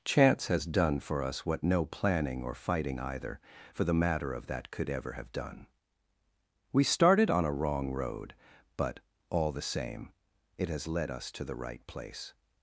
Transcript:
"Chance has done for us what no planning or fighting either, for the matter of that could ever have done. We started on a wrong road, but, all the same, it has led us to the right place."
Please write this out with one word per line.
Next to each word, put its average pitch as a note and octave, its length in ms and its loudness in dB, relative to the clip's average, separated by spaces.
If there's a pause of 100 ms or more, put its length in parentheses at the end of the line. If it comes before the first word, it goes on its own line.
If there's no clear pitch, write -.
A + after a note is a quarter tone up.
"Chance - 440 6
has F2 180 2
done D#2+ 340 2
for C#2+ 220 -2
us C2+ 240 -4
what D#2+ 160 0
no F2 240 4
planning D#2 560 0
or B1 140 -6
fighting C#2 440 -2
either, B1+ 400 -6 (340)
for - 100 -4
the E2 160 4
matter D#2 340 2
of A#1+ 140 -8
that B1+ 240 -8
could D2 180 -4
ever C2 260 -4
have B1 180 -10
done. G#1+ 340 -8 (1040)
We C#3 120 4
started F#3+ 460 6
on E2+ 140 4
a D2 80 2
wrong C#2+ 380 0
road, A#1 440 -6 (420)
but, B1+ 240 -2 (280)
all D#2+ 220 2
the C2+ 120 -6
same, A1+ 500 -6 (440)
it F#2 120 -2
has D#2 180 -4
led D#2+ 240 -2
us B1+ 220 -10
to - 120 -8
the C2+ 120 -6
right A#1+ 320 -10
place." - 440 -12 (300)